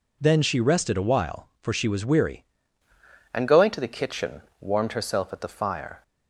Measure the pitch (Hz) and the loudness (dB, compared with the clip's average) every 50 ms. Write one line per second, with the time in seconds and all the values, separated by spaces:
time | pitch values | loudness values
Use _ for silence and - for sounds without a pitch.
0 | _ _ _ _ 139 151 160 156 143 - - 127 113 135 165 175 - - 101 92 | _ _ _ _ 2 4 4 4 2 2 0 2 2 2 2 2 0 -2 -2 -2
1 | 95 107 131 127 85 73 - - - _ _ _ _ - 110 - - 113 101 98 | 0 0 0 0 0 -4 -8 -12 -16 _ _ _ _ -6 -4 -2 -2 -2 -2 -2
2 | 101 120 151 160 110 73 64 - _ _ _ _ _ _ _ _ _ _ _ _ | -2 0 2 2 2 0 -4 -12 _ _ _ _ _ _ _ _ _ _ _ _
3 | _ - - - _ _ - 110 127 123 147 165 196 220 214 - 131 110 - - | _ -20 -20 -20 _ _ -4 -4 2 6 6 6 6 6 2 -4 -8 -8 -4 -6
4 | 135 - - - - 67 65 - - _ _ _ - 95 101 104 110 110 - 117 | -6 -6 -4 -6 -6 -6 -8 -14 -20 _ _ _ -4 -2 0 0 0 0 -4 -6
5 | 101 - - 101 92 - - - - 101 - - 107 101 92 80 69 - - - | -6 -2 -2 -2 -2 -4 -8 -10 -10 -12 -6 -4 -4 -4 -4 -6 -10 -12 -16 -20
6 | _ _ _ _ _ | _ _ _ _ _